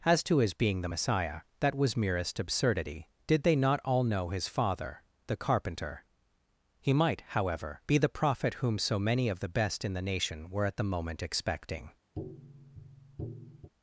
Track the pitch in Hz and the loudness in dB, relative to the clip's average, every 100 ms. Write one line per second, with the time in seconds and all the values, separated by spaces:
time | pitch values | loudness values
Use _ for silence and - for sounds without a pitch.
0 | 165 170 - 156 110 - 110 92 87 85 | 4 2 4 4 4 4 2 2 -2 -2
1 | - 101 82 82 - _ 143 139 139 113 | 0 2 0 -4 -14 _ 0 2 2 2
2 | 101 90 87 - 92 - 131 90 76 78 | 2 2 -2 -4 -4 2 2 2 -2 -8
3 | - _ - 156 170 151 135 143 135 127 | -14 _ 0 2 4 4 4 2 2 2
4 | 123 101 87 95 - - 110 92 - 76 | 2 0 0 -2 -2 0 0 0 -6 -10
5 | _ _ - 113 - 117 101 85 76 - | _ _ -6 -4 0 0 0 -6 -8 -8
6 | _ _ _ _ _ _ _ _ - 135 | _ _ _ _ _ _ _ _ 0 2
7 | 160 98 - - 95 82 78 71 - 147 | 2 -2 -4 -2 0 -2 -6 -10 2 4
8 | 143 - 151 127 127 - 123 107 - 104 | 4 2 0 2 -2 0 -2 0 0 0
9 | 104 123 123 90 95 117 104 - 104 92 | 2 2 0 -2 -4 0 -2 -2 -4 -4
10 | 95 95 - 78 82 98 101 - 101 90 | -2 -2 -4 -6 -6 -2 -2 0 -2 -2
11 | 82 80 87 - - 78 - 80 78 _ | -2 -6 -6 -4 -4 -6 -6 -10 -10 _
12 | _ - - - - - - - - - | _ -12 -10 -14 -20 -20 -20 -20 -20 -20
13 | - - - - - - - _ | -20 -10 -10 -10 -16 -20 -20 _